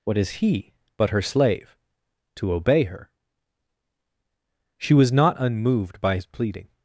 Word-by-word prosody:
What 110 - -3
is 100 - -3
he 210 - -1 0.2
but - - +1
her - - 0
slave, - - 0 0.6
to 95 - -4
obey 85 -1 +3
her? - - -15 1.7
She 150 - +1
was 135 -3 +6
not 145 +2 +4
unmoved 110 -5 -2
by 95 -1 0
his 95 0 -6
pleading. 100 -3 -7
110 Hz, 140 wpm, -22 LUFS, 95-130 Hz, 1.7 s, was